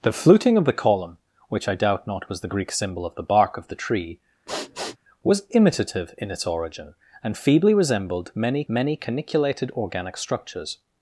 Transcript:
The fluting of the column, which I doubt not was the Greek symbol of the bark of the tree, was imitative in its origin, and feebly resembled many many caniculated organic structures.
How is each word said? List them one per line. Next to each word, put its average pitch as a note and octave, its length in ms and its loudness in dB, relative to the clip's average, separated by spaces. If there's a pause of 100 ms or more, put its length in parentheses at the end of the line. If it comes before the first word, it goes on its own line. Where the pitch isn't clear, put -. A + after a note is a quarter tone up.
The A#2 100 2
fluting G#3+ 440 6
of F3+ 80 4
the C3 80 2
column, F2+ 460 0 (300)
which - 180 -4
I G2 80 0
doubt G2+ 320 0
not G2 200 -6
was F#2 140 -8
the - 60 -10
Greek G2 240 -4
symbol F2+ 340 -6
of E2+ 80 -8
the - 80 -10
bark G2+ 340 4
of - 120 -14
the - 80 -10
tree, F2 440 -4 (1040)
was G3 280 2
imitative C#3 680 2
in G2+ 140 -8
its - 140 -8
origin, E2 480 -6 (280)
and G#2+ 140 -4
feebly E3 380 4
resembled G2 600 0
many B2+ 340 -2
many C3 280 0
caniculated C#3 760 -4
organic F#2 460 -6
structures. - 600 -8 (240)